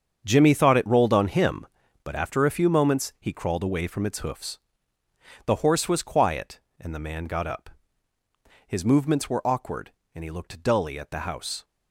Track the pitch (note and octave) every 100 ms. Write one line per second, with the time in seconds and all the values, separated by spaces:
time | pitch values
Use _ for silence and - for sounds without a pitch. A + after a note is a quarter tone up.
0 | _ _ G#2+ C3+ D3+ C#3+ C#3+ B2+ G#2 A#2+
1 | A#2 G#2+ G2 F3 C3 G1+ - _ _ _
2 | - C#2+ E2+ C3+ C#3+ - F3 D#3+ C#3+ C3+
3 | - _ - - F2+ E2+ F#2+ F2+ F2 -
4 | G#2 - D#2 - - - _ _ _ _
5 | _ _ - - - A2 D3+ D#3+ - E3+
6 | - D3+ G#2 D2+ - - _ _ E2+ D#2
7 | D#2 D#2+ E2 E2 E2 C2+ - - _ _
8 | _ _ _ _ _ _ _ G2 F#2+ C#3+
9 | C#3+ D3 - A#2+ B2 B2+ - C#2+ - _
10 | _ - D#2+ E2 - E2 A#2+ A2+ D#2 C#2+
11 | D2 D#2 E2 D2 - - _ _ _